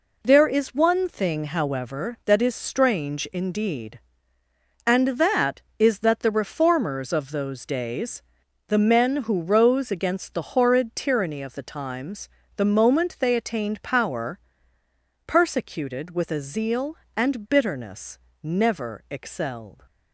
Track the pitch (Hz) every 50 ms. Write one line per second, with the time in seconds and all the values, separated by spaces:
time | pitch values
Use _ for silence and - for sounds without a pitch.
0 | _ _ _ _ _ 233 269 285 302 294 262 285 269 - - 269 320 339 359 370
1 | 370 349 _ - 202 175 156 151 151 147 147 175 151 143 139 127 127 120 135 135
2 | 165 233 240 _ _ - 208 208 240 247 226 - - - - - 262 254 220 165
3 | 147 143 147 143 - - - 180 185 185 165 208 220 208 156 123 110 110 - -
4 | _ _ _ _ _ _ _ _ _ _ _ _ _ _ _ _ _ 233 240 254
5 | 262 269 247 247 320 381 415 196 143 139 143 - _ _ _ _ 214 226 208 -
6 | - 226 226 _ - 226 202 214 202 - - - 320 339 339 320 226 151 135 135
7 | 131 - 175 156 139 131 160 147 139 139 135 127 - - 143 127 123 117 120 147
8 | 220 240 - - _ _ _ _ _ _ _ _ _ _ 208 208 208 220 233 233
9 | 247 254 269 294 226 - 214 175 160 170 208 220 233 240 254 269 262 - 202 165
10 | - 180 185 190 - - _ 180 156 - - 262 247 247 247 254 254 226 _ -
11 | - 285 262 233 190 160 151 143 139 135 - 143 127 - - 147 139 131 127 127
12 | 131 160 208 - - _ _ _ _ _ _ - 202 208 202 214 220 240 269 311
13 | 349 349 - _ 254 247 247 233 _ - 233 220 208 208 214 - - - - 247
14 | 226 175 131 117 113 123 175 _ _ _ _ _ _ _ _ _ _ _ _ _
15 | _ _ _ _ _ - - 330 349 - - 262 - - - 170 143 131 123 131
16 | 156 175 165 175 170 - 160 147 139 139 143 220 220 220 233 247 269 294 320 _
17 | _ _ _ 208 240 269 262 233 208 _ 285 285 233 214 151 127 117 101 95 -
18 | - - - _ _ _ _ _ - 151 170 190 220 233 202 160 127 117 110 -
19 | _ _ 143 135 - - - - 165 139 123 113 110 98 - _ - _ _ _
20 | _ _